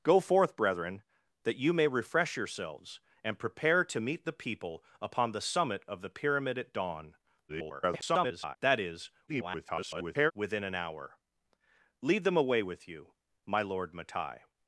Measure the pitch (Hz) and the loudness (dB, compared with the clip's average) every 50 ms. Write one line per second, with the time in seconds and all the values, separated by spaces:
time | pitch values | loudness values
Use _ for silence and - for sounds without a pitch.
0 | _ 151 180 190 175 - 180 190 185 - - - 110 98 92 87 85 87 95 98 | _ 8 8 8 8 6 6 6 6 6 4 2 2 4 4 2 -2 -4 -4 -8
1 | _ _ _ _ _ _ _ _ _ 113 117 127 127 160 175 165 151 147 127 123 | _ _ _ _ _ _ _ _ _ -2 -2 2 2 2 4 6 4 4 4 0
2 | 110 - - 165 175 156 - 135 104 - - - 92 80 73 - - - - - | -2 2 0 0 0 0 -2 -4 -6 -6 -6 -8 -8 -8 -8 -12 -14 -18 -18 -20
3 | _ _ _ _ - 110 107 - - 110 _ - - 160 165 180 170 - - 123 | _ _ _ _ -6 -6 -4 -4 -6 -6 _ 0 2 4 4 4 2 0 -2 -4
4 | 110 127 160 170 _ 165 156 - - 127 107 - - 87 80 80 _ _ _ _ | -2 -2 -4 -4 _ -10 -10 -8 -8 -8 -8 -6 -8 -10 -10 -10 _ _ _ _
5 | - 107 - - 120 113 104 104 - - - 175 170 131 98 95 - - 101 90 | -12 -4 0 0 0 0 0 -4 -4 -2 0 0 0 0 -2 -6 -6 -10 -10 -10
6 | 95 92 _ - - 147 143 143 139 131 123 127 120 - - 107 92 90 82 78 | -10 -12 _ -2 -2 0 0 0 -2 -2 -4 -4 -8 -6 -4 -4 -4 -4 -4 -8
7 | 78 78 76 _ _ _ _ _ _ - 76 80 80 78 73 69 - 90 - - | -12 -16 -20 _ _ _ _ _ _ -10 -10 -8 -8 -8 -6 0 0 0 0 -2
8 | - - 165 180 170 131 - 87 - 73 69 _ - 131 135 113 95 87 85 82 | -2 0 2 2 2 0 -2 -6 -10 -10 -8 _ 2 2 2 2 0 -6 -6 -10
9 | - - _ _ _ - 151 131 104 87 90 80 - - - 82 98 - - - | -14 -16 _ _ _ -6 -6 -6 -4 -4 -8 -8 -6 -4 -4 -4 -4 -4 -8 -6
10 | 87 85 78 143 147 156 _ 104 104 95 107 104 101 95 92 90 87 82 80 76 | -6 -4 0 2 2 2 _ -2 -4 -2 -2 -4 -4 -4 -4 -4 -4 -6 -8 -10
11 | 69 67 - _ _ _ _ _ _ _ _ _ _ _ _ _ _ _ _ _ | -12 -14 -16 _ _ _ _ _ _ _ _ _ _ _ _ _ _ _ _ _
12 | 123 139 190 214 170 190 180 165 143 127 123 113 101 90 87 - - - 82 76 | 0 2 2 4 4 4 4 4 4 4 4 2 2 0 -6 -8 -10 -14 -14 -14
13 | 76 - _ _ _ _ _ _ _ 101 101 107 104 98 95 95 92 85 82 87 | -14 -18 _ _ _ _ _ _ _ 0 0 0 0 0 -2 -4 -4 -6 -8 -12
14 | 82 - - 92 80 71 58 58 _ _ _ _ _ | -12 -6 -6 -4 -4 -4 -8 -14 _ _ _ _ _